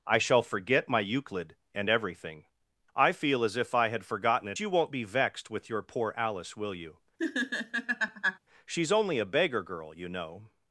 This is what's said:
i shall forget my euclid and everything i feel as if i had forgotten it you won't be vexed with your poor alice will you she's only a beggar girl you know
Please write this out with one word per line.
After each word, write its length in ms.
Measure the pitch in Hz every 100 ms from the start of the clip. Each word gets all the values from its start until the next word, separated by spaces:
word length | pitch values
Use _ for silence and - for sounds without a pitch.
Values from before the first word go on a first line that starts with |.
i 120 | - 113
shall 240 | - 127
forget 480 | - 104 92 135 -
my 100 | 117
euclid 560 | 101 127 - 95 80 - _
and 160 | 101 101
everything 560 | 113 101 85 82 78 _ _ _ _ _
i 160 | - 147
feel 320 | 180 147 131
as 120 | 113
if 180 | 113 113
i 160 | 123 113
had 160 | 113
forgotten 420 | - 107 117 117 -
it 120 | 202
you 120 | 208
won't 200 | 180 151
be 140 | 135
vexed 460 | 104 123 123 - -
with 180 | 107 -
your 140 | 110
poor 320 | 95 127 110 -
alice 400 | 113 98 82 -
will 180 | 104
you 240 | 92 82 - _ _ 330 254 240 226 226 240 240 233 214 208 196 190 _ _
she's 280 | - 170 160
only 260 | 214 202 135
a 60 |
beggar 380 | 98 139 175 117
girl 320 | 87 85 78
you 140 | 78 90
know 380 | 90 80 87 110 _ _